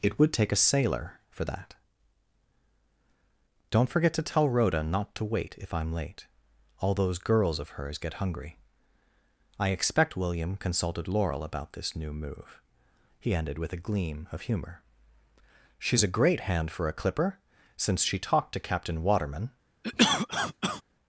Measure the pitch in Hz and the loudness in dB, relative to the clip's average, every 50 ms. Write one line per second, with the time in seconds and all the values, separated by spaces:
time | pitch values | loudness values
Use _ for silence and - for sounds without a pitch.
0 | - 101 - - 151 156 - - 110 - 110 - - - - 139 131 98 67 58 | 0 0 4 4 4 4 4 0 2 2 4 2 4 4 4 2 2 2 0 -2
1 | - 82 - - _ _ _ - 82 - - 95 - _ - _ _ _ _ _ | -4 -10 -12 -16 _ _ _ -6 -4 -4 -4 -8 -10 _ -20 _ _ _ _ _
2 | _ _ _ _ _ _ _ _ _ _ _ _ _ _ _ _ _ _ _ _ | _ _ _ _ _ _ _ _ _ _ _ _ _ _ _ _ _ _ _ _
3 | _ _ _ _ _ _ _ _ _ _ _ _ _ _ - 110 127 131 - 165 | _ _ _ _ _ _ _ _ _ _ _ _ _ _ 4 4 4 4 2 2
4 | 165 165 - - 147 - - 160 151 139 120 120 117 95 82 78 78 78 87 101 | 2 2 2 0 -4 0 2 4 4 4 4 4 4 4 4 2 0 2 0 0
5 | 101 - _ - 113 107 113 95 - - - - 95 - - 82 80 80 80 85 | -2 -4 _ -6 -4 -2 0 -2 -2 -4 -8 -14 -10 -4 -2 -2 -2 -2 -2 -4
6 | 76 78 - - - _ _ _ _ _ _ _ _ _ _ _ - 98 98 98 | -4 -6 -10 -16 -20 _ _ _ _ _ _ _ _ _ _ _ 0 0 2 2
7 | 98 90 90 85 - - 113 110 101 87 78 76 71 - - - 69 69 76 - | 2 2 0 -2 0 2 4 4 4 2 0 -2 -6 -8 -8 -8 -8 -8 -6 -6
8 | - 82 - - 101 92 80 71 69 80 - - - _ _ _ _ _ _ _ | -6 -6 -4 -2 -2 -2 -2 -4 -8 -12 -14 -16 -20 _ _ _ _ _ _ _
9 | _ _ _ _ _ _ _ _ _ _ _ - 101 98 95 90 - - - 151 | _ _ _ _ _ _ _ _ _ _ _ -2 0 0 2 2 0 0 2 2
10 | 156 - - 92 92 87 87 85 80 87 92 - - 92 85 - - 85 85 85 | 2 2 0 -2 -2 0 0 0 -2 -2 -4 -2 -2 -2 0 0 0 0 -2 -4
11 | 80 87 95 107 101 85 69 71 78 78 - 73 71 - - - - - - 80 | -4 0 0 2 2 0 0 -4 -6 -4 -6 -6 -8 -8 -12 -10 -10 -8 -6 -6
12 | 78 76 73 76 78 71 67 - - - - - _ _ _ _ _ _ _ _ | -6 -4 -6 -6 -6 -8 -8 -10 -14 -18 -20 -20 _ _ _ _ _ _ _ _
13 | _ _ _ _ - 123 98 82 78 71 73 78 82 - - 85 87 - 104 101 | _ _ _ _ -2 -2 0 0 -2 -2 -4 -4 -4 -4 -6 -6 -4 -2 -2 0
14 | 90 80 76 73 76 - - - - - 117 87 - 82 85 - _ _ _ _ | 0 -2 -4 -6 -8 -8 -8 -8 -4 -2 -2 -2 -2 -6 -12 -16 _ _ _ _
15 | _ - - _ _ _ _ - - _ _ - - _ _ _ - - 120 117 | _ -20 -20 _ _ _ _ -20 -20 _ _ -20 -20 _ _ _ -2 0 2 2
16 | 107 92 92 104 127 175 180 - - 104 90 82 80 78 - - 85 78 78 - | 2 2 2 4 4 4 4 2 0 0 0 0 0 -2 -2 -2 -2 -2 -4 0
17 | - 95 - - 165 196 - _ _ _ _ _ _ _ _ - - - 95 - | -2 -2 2 2 0 0 -2 _ _ _ _ _ _ _ _ -4 0 0 2 2
18 | - - - 95 - - - 151 - - - 90 - - 98 - - - 82 80 | 2 0 0 -2 0 2 2 2 2 0 -8 -8 -2 -2 -2 -2 -2 -4 -4 0
19 | 80 95 104 95 78 71 71 78 110 127 _ _ _ _ _ _ - 320 - - | 2 2 4 2 2 -2 -4 -6 -6 -6 _ _ _ _ _ _ -12 -8 2 4
20 | 240 - - - 226 - - - - 139 - _ - - - - _ _ _ _ | 4 4 4 0 -2 -4 -2 -4 -4 -4 -4 _ -6 -6 -6 -8 _ _ _ _
21 | _ | _